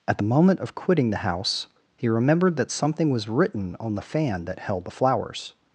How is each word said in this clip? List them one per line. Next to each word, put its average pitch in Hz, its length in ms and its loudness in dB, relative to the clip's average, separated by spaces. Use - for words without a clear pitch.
At - 120 0
the 104 60 0
moment 151 380 4
of - 160 -8
quitting 143 340 2
the 95 160 -2
house 90 440 -4
he - 120 -4
remembered 151 500 2
that 120 120 -2
something 156 400 0
was 113 180 0
written 107 520 -2
on 110 160 -4
the 101 60 -4
fan 117 420 -2
that 90 160 -8
held 92 240 -4
the - 80 -12
flowers. - 640 -2